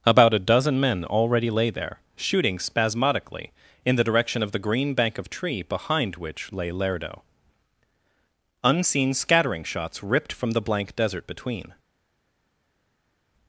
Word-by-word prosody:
About 115 0 +8
a 105 - +4
dozen 125 +8 +3
men 120 -11 +1
already 115 +4 +1
lay 110 +2 +2
there, - - -7 0.2
shooting 90 - +1
spasmodically 115 +8 -1 0.3
in 125 0 +3
the 120 - +4
direction 115 +1 +1
of 105 -1 -2
the 110 - -2
green 125 +8 -1
bank 115 -3 +1
of - - -9
tree - - -4
behind 140 - -2
which 80 -3 -9
lay 90 -3 -5
Lerdo. 95 -1 -4 1.4
Unseen 135 -1 +3
scattering 165 - +3
shots 85 +8 -6
ripped 120 +9 -1
from 120 -2 -3
the 115 0 0
blank 105 -4 -3
desert 105 -7 -2
between. - - -8
115 Hz, 140 wpm, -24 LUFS, 100-125 Hz, 1.4 s, About